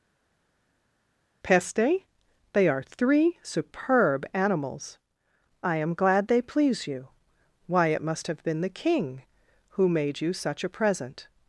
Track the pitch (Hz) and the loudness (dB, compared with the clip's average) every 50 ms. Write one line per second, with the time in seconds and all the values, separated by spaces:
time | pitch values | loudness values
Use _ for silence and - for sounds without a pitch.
0 | _ _ _ _ _ _ _ _ _ _ _ _ _ _ _ _ _ _ _ _ | _ _ _ _ _ _ _ _ _ _ _ _ _ _ _ _ _ _ _ _
1 | _ _ _ _ _ _ _ _ - - 190 180 - - - - 220 277 359 381 | _ _ _ _ _ _ _ _ 2 4 4 4 4 0 0 0 2 2 2 0
2 | _ _ _ _ _ _ _ _ _ _ - 208 190 165 135 135 139 _ - - | _ _ _ _ _ _ _ _ _ _ 2 4 4 4 2 0 -6 _ -4 -2
3 | 247 254 285 294 311 339 339 _ _ - - 170 147 _ - - - - 262 247 | 2 4 4 4 4 2 0 _ _ -6 -6 -6 -6 _ -14 -12 -2 2 4 4
4 | 208 151 135 139 147 - - 190 190 202 190 156 139 131 131 147 - - - _ | 4 4 2 0 -4 -6 -2 -2 0 0 0 -2 -4 -6 -10 -12 -14 -18 -20 _
5 | _ _ _ _ _ _ _ _ _ _ _ _ - 180 165 160 151 165 170 - | _ _ _ _ _ _ _ _ _ _ _ _ -4 -4 -2 -2 -2 -2 -2 2
6 | 190 190 185 202 202 - 240 240 240 - - 302 294 277 226 - - 147 139 127 | 2 4 4 2 2 2 0 0 0 0 0 0 2 2 0 -2 -6 -10 -10 -10
7 | 135 - _ _ _ _ _ _ _ _ _ _ _ - 175 180 170 160 156 - | -12 -18 _ _ _ _ _ _ _ _ _ _ _ -2 0 2 2 2 0 -2
8 | - 156 160 - - - 160 - _ 165 156 156 175 190 _ - - 320 349 294 | -2 -6 -6 -6 -6 -10 -10 -6 _ -6 -4 -4 -6 -6 _ -4 -2 0 0 0
9 | 175 131 131 131 - _ _ _ _ _ _ _ _ _ _ - 190 180 170 160 | -2 -4 -8 -14 -20 _ _ _ _ _ _ _ _ _ _ 0 0 2 2 0
10 | 147 147 143 - 156 165 185 - - 151 147 - - 185 - - 220 208 190 - | 0 -2 -4 -4 -4 -4 -4 -4 -6 -6 -6 -4 -8 -8 -4 0 0 0 0 0
11 | 139 123 147 - - _ _ _ _ | -6 -12 -12 -18 -20 _ _ _ _